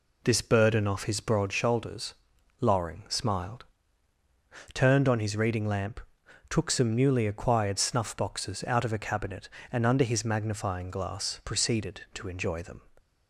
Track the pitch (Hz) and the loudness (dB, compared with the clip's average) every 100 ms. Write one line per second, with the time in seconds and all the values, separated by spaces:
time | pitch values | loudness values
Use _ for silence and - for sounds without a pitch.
0 | _ _ - 113 - 117 110 110 101 98 | _ _ 2 2 4 6 6 4 0 -2
1 | - 104 - 107 98 - 120 120 98 98 | -4 -4 0 0 0 0 0 0 -4 -10
2 | - - _ _ _ _ 120 95 85 85 | -12 -14 _ _ _ _ 2 2 0 -10
3 | - - 113 95 92 113 - _ _ _ | -6 -2 0 0 -4 -12 -18 _ _ _
4 | _ _ _ _ _ - - - 131 139 | _ _ _ _ _ -20 -12 2 4 6
5 | 135 117 107 104 110 113 107 101 101 - | 4 2 0 0 0 0 -2 -2 -4 -8
6 | - _ _ - _ - - - 117 113 | -18 _ _ -20 _ -2 0 0 2 4
7 | 139 127 107 104 - 117 101 95 - 127 | 2 4 0 0 2 2 2 -2 0 -2
8 | 107 - 101 - - 92 - 120 120 107 | -4 -4 -4 -4 -8 -8 0 0 0 -4
9 | - 104 95 95 - - - 123 117 135 | -4 -4 -4 -10 -14 -20 -6 0 2 4
10 | 117 113 113 107 107 104 104 90 92 95 | 2 0 0 -2 -2 -4 -4 -4 -6 -6
11 | 90 92 - - - 107 - 113 95 - | -6 -6 -8 -8 -6 -2 0 0 -2 -10
12 | - - 98 90 98 82 82 57 - - | -16 -12 -10 -4 -4 -4 -8 -16 -20 -20
13 | _ _ | _ _